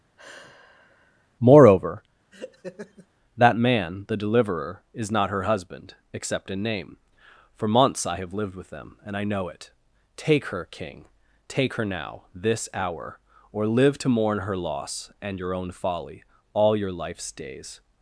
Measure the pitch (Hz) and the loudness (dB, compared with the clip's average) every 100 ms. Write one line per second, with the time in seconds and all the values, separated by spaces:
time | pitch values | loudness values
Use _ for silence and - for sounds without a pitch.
0 | _ _ - - - - - - _ _ | _ _ -20 -20 -20 -20 -20 -20 _ _
1 | _ _ _ _ 120 147 120 92 85 98 | _ _ _ _ 10 12 12 10 0 -10
2 | _ _ _ - - _ 185 190 214 - | _ _ _ -20 -20 _ -16 -16 -18 -20
3 | - _ _ - 120 107 120 120 85 95 | -20 _ _ 2 4 4 2 0 -2 -10
4 | 101 107 104 117 107 85 73 92 _ - | -8 -6 0 2 2 -4 -8 -12 _ -10
5 | 104 110 98 98 95 110 87 67 - - | -4 -2 0 -2 -2 -2 -4 -18 -20 -20
6 | _ 107 - 92 - 95 110 104 - - | _ -12 -6 -8 -6 -6 -6 -6 -10 -20
7 | _ _ - - _ _ 107 117 135 82 | _ _ -20 -20 _ _ 2 4 4 2
8 | - 90 92 98 104 92 - 78 58 - | -6 -6 -8 -8 -8 -10 -16 -16 -18 -18
9 | 107 101 104 101 87 73 - _ _ _ | -10 -4 -2 -2 -4 -10 -20 _ _ _
10 | _ - - 147 - 92 78 - 76 69 | _ -8 2 2 2 -10 -10 -14 -14 -16
11 | - _ _ _ _ - 131 - 104 90 | -20 _ _ _ _ -2 -2 -2 -6 -6
12 | 58 - _ 92 107 113 - - 92 80 | -10 -16 _ -4 -2 -2 -6 -6 -6 -6
13 | 57 - _ _ _ 107 107 117 139 139 | -12 -16 _ _ _ -4 0 4 4 2
14 | 139 117 107 104 101 92 85 71 - - | -2 0 0 -2 -4 -6 -6 -8 -8 -12
15 | - _ 101 95 90 92 90 - 95 85 | -14 _ -12 -8 -6 -6 -8 -6 -6 -6
16 | 69 - _ _ _ 104 107 110 98 87 | -10 -18 _ _ _ 2 2 2 -2 -6
17 | 80 87 - - 71 65 - - _ _ | -10 -10 -14 -14 -14 -14 -18 -20 _ _